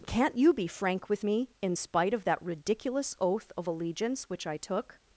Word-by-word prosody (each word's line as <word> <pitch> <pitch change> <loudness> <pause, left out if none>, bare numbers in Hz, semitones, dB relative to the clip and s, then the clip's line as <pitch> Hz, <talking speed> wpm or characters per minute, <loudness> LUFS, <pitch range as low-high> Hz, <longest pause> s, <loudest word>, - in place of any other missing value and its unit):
Can't 260 +2 +2
you 315 +7 +8
be 195 - -2
frank 185 +2 -2
with 210 0 0
me, 220 +5 +1
in 185 -3 0
spite 175 +3 +2
of 225 -6 -2
that 165 -3 +2
ridiculous 215 - -2
oath 190 +4 0
of 175 - -6
allegiance 175 +10 -3
which 180 -1 -6
I 155 -1 -3
took?" 195 +9 -5
195 Hz, 195 wpm, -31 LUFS, 175-235 Hz, -, you